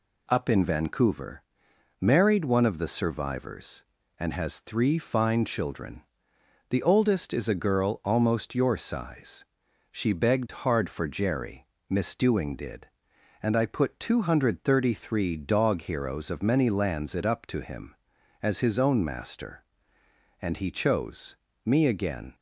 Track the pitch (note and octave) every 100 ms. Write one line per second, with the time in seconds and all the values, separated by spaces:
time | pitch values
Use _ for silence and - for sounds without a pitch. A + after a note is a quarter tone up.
0 | _ _ - B2 - G#2 F2 D#2 D#2+ -
1 | A#2 D2 A1+ - _ _ _ _ _ _
2 | G2 D3 G3+ G#3 D3 A#2+ A#2+ D#2+ E2 -
3 | F2 C#2+ C#2 C2 A1 G1+ - - _ _
4 | _ _ E2+ D2 D#2+ - - A2 B2+ D#3+
5 | - A2+ A2+ A#2 A2+ - D2+ C2+ A#1 C2+
6 | _ _ _ _ _ _ _ B2+ E3+ G#3
7 | G#3+ F#3+ - B2+ G#2+ G2 G2+ F#2+ F#2+ A2+
8 | G2 A#2 A#2 A2+ - B2 B2+ G#2+ - C#2
9 | A#1+ - - - - _ _ _ _ -
10 | A2+ F2+ A#2 C3 B2 - C3 A#2 F#2+ -
11 | D#2+ - G2 D2 A1+ - _ _ _ G2
12 | F2+ - B2+ G#2+ D2 C2+ C#2 A1+ - _
13 | _ _ _ _ G#2+ A2+ A2+ - C#3 _
14 | - A#3 E3+ D#3+ C3 F#2 - C3+ B2 A2
15 | - A2 F#2 D#2+ D2 G#2+ A2+ F2+ - D#2
16 | C2+ C#2+ - D#2 G2+ C3 B2 G2+ G2+ D#2
17 | D2+ F2+ G2+ A#2 - D#2 - A#1+ G#1+ _
18 | _ _ _ _ G#2+ G2 A#2+ G#2 C3+ B2+
19 | D#2+ B1 A1+ - G#1 - _ _ _ _
20 | _ _ _ _ E2+ E2 F#2 - C#3+ G2
21 | A1+ - - - _ _ - D3 D3+ F#2
22 | F2+ B1 B1 -